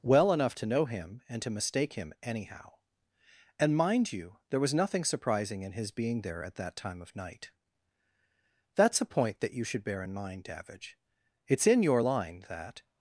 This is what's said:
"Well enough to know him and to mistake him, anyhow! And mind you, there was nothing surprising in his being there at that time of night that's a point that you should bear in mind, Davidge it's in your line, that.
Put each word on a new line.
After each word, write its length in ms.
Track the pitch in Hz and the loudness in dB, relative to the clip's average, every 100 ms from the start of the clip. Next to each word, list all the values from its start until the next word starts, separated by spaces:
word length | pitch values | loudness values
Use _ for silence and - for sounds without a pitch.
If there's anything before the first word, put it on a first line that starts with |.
"Well 320 | 120 135 196 | 8 6 8
enough 220 | 165 127 | 4 2
to 100 | - | 0
know 200 | 110 131 | -2 0
him 360 | 143 110 82 113 _ | 0 -4 -8 -14 _
and 120 | 120 | -8
to 80 | 123 | -6
mistake 440 | 104 - 135 147 | -4 -2 -2 -2
him, 200 | - 80 - | -6 -10 -10
anyhow! 500 | 123 113 95 - - - _ _ _ _ _ - _ - | -8 -8 -8 -16 -18 -20 _ _ _ _ _ -20 _ 0
And 180 | 151 151 | 2 4
mind 340 | 170 240 233 | 2 2 0
you, 280 | 98 85 - _ | -4 -10 -18 _
there 100 | 135 | 0
was 140 | 139 | 2
nothing 300 | 151 196 185 | 2 0 0
surprising 580 | 165 147 - 107 104 101 | -2 -2 0 0 -2 -6
in 120 | 95 | -6
his 180 | 95 104 | -6 -6
being 300 | - 117 117 | -2 -2 -2
there 220 | 98 85 | -4 -8
at 120 | 82 | -10
that 200 | - 90 | -8 -8
time 260 | - 101 87 | -8 -10 -10
of 140 | 85 | -12
night 360 | - 90 - - _ _ _ _ _ _ _ _ _ _ _ _ | -12 -12 -14 -18 _ _ _ _ _ _ _ _ _ _ _ _
that's 260 | - 220 - | 4 4 4
a 40 | |
point 340 | 233 - 117 - | 0 2 0 0
that 120 | 117 | -4
you 100 | 123 | -4
should 200 | 113 117 | -4 -4
bear 200 | 101 98 | -4 -6
in 120 | 95 | -6
mind, 300 | 98 98 95 | -8 -8 -10
Davidge 540 | - 80 - 95 - - _ _ _ _ - | -12 -12 -12 -16 -18 -20 _ _ _ _ -2
it's 180 | 135 208 | 4 6
in 160 | 247 | 6
your 200 | 175 123 | 6 4
line, 460 | 120 135 82 87 - | 4 0 -4 -10 -12
that. 320 | 82 85 - _ _ | -10 -10 -14 _ _